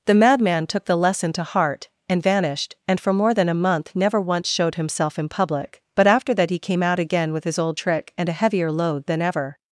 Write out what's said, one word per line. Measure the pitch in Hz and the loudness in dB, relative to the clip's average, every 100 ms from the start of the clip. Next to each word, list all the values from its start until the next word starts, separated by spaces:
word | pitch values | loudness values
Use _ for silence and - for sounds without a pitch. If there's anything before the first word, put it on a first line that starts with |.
The | - | 4
madman | 208 226 269 208 165 160 | 6 6 4 2 0 -2
took | 208 | -6
the | - | -2
lesson | 175 180 190 170 | 2 2 0 -4
to | 160 | -4
heart, | 160 196 156 - - _ - | -4 0 0 -4 -14 _ -4
and | 180 | 0
vanished, | 190 196 160 143 - - - | 2 0 0 -4 -10 -10 -4
and | 190 | -2
for | - | 0
more | 196 214 | 0 2
than | 220 170 | 2 0
a | |
month | 170 185 165 - | 0 0 0 -2
never | 180 196 214 | -2 0 0
once | 180 175 175 | -2 -4 -2
showed | - 170 | -2 -2
himself | 170 160 - 156 - | -2 -6 -2 -4 -4
in | 156 | -6
public; | - 175 147 - - _ | -2 -2 -2 -6 -16 _
but | - 196 | 4 4
after | 233 - | 4 2
that | 202 175 | 0 0
he | 175 | -2
came | - 180 | -2 0
out | 175 180 | 0 0
again | 160 175 160 | 0 0 0
with | 156 | -2
his | 165 160 | -4 -2
old | 165 | -4
trick | 156 - 160 - - | -2 -2 -2 -4 -6
and | 175 | -4
a | |
heavier | 160 226 196 165 | 0 0 0 -2
load | 156 170 147 | 0 -2 -2
than | 143 165 | -2 -2
ever. | 175 165 135 147 _ | 0 -2 -6 -10 _